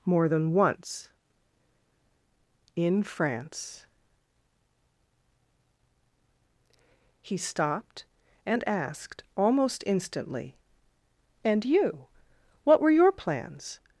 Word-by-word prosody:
More 170 -3 +3
than 160 0 0
once 200 +2 0 1.7
in 175 +4 +1
France..." 150 - -6 3.4
he 195 - -5
stopped, 165 +1 -4 0.4
and 235 +2 -1
asked 155 -6 -5
almost 250 +6 +2
instantly, 195 -2 -5 0.9
"And 215 -1 +2
you, 370 - +1 0.6
what 310 +1 +7
were 315 +1 +5
your 345 +5 +8
plans 390 - -8
195 Hz, 75 wpm, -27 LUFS, 165-250 Hz, 3.4 s, your